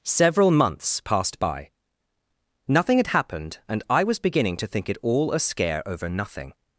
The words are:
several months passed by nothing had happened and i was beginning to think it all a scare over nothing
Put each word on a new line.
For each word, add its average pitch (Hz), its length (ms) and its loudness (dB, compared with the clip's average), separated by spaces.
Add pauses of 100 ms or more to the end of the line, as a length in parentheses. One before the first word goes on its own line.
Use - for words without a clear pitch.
several 175 460 4
months 135 540 2
passed - 360 -2
by 76 320 -4 (960)
nothing 175 280 4
had 247 100 2
happened 80 600 -4
and 110 220 -4
i 165 160 2
was 233 120 -2
beginning 117 400 0
to 107 100 -4
think 101 200 -4
it 101 140 -2
all 127 320 0
a 156 60 0
scare 80 460 -2
over 87 220 -6
nothing 87 460 -6 (240)